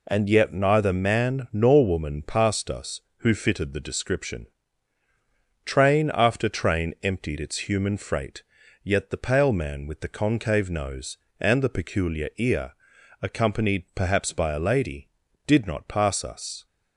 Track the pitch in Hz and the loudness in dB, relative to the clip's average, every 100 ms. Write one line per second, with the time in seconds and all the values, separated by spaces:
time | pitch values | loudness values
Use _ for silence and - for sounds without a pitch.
0 | - 101 101 107 - 92 98 107 101 92 | 0 0 4 4 4 0 2 4 4 0
1 | 95 113 123 131 123 104 120 147 113 82 | 2 0 0 -4 -6 2 6 6 6 0
2 | 76 73 - 110 113 - - 62 - - | -2 -6 -2 2 2 0 -6 -10 -10 -14
3 | _ _ 117 104 - 95 73 71 71 - | _ _ 0 2 0 0 -4 -6 -8 -8
4 | - 90 - 58 57 _ _ _ _ _ | -4 -6 -4 -12 -14 _ _ _ _ _
5 | _ _ _ _ _ _ - - 139 151 | _ _ _ _ _ _ -2 4 4 4
6 | 156 - 117 - 107 - 101 82 82 - | 2 2 2 2 -4 0 0 2 -2 -2
7 | 98 92 - 76 73 - - 101 98 101 | -4 -4 -6 -6 -8 -8 -2 -2 0 -4
8 | - 73 67 - _ _ - _ 90 101 | -4 -4 -4 -16 _ _ -20 _ 0 0
9 | - - - 131 143 95 73 71 71 78 | 0 -8 0 2 2 2 -2 -6 -8 -10
10 | - - 107 113 - 107 92 82 67 67 | -10 -4 -2 -2 0 0 0 -4 -6 -8
11 | - - _ _ 95 131 135 - 85 101 | -12 -16 _ _ 2 2 0 -4 -4 -2
12 | 87 78 73 - 123 82 65 _ _ _ | -2 -2 -6 -2 0 0 -4 _ _ _
13 | - - 98 - 110 101 107 98 - - | -20 -10 -10 0 0 2 0 0 -4 -4
14 | 90 98 - - 80 76 87 135 120 69 | 0 0 0 -2 -2 0 0 0 -2 -8
15 | - _ _ _ - 143 92 73 - 104 | -16 _ _ _ 2 2 2 -8 -4 0
16 | 104 - 65 - - - _ _ _ | 0 0 -8 -12 -14 -14 _ _ _